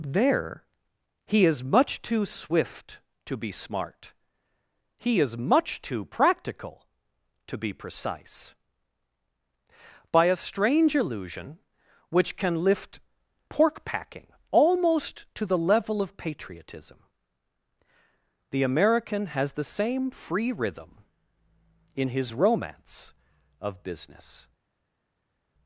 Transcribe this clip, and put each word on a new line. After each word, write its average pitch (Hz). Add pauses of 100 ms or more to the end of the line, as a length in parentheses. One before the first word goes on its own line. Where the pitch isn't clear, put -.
There 143 (600)
he 202
is 147
much 175
too 220
swift - (260)
to 131
be 107
smart. - (840)
He 240
is 117
much 196
too 110
practical - (580)
to -
be 107
precise. - (1600)
By 165
a 180
strange 277
illusion 113 (500)
which 175
can 170
lift - (480)
pork -
packing - (220)
almost 330
to 220
the 180
level 208
of -
patriotism, - (1500)
the 135
American 208
has 139
the 147
same 254
free 226
rhythm 110 (920)
in 135
his 123
romance 131 (480)
of 98
business. - (1160)